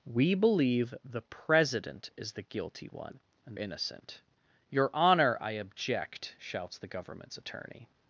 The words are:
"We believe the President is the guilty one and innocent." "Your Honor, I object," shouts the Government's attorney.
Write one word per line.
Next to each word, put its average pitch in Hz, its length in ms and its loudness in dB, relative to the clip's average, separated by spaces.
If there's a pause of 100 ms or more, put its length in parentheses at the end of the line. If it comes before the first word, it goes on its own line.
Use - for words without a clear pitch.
"We 131 280 4
believe 135 600 4 (100)
the 123 160 -6
President 131 960 0
is 110 140 -8
the 107 100 -10
guilty 95 460 -8
one - 320 -12 (260)
and 107 120 -12
innocent." - 640 -8 (500)
"Your 135 240 2
Honor, 156 480 6
I 110 120 -4
object," 101 840 -6
shouts - 400 -8
the 90 100 -12
Government's - 480 -12
attorney. - 500 -14 (220)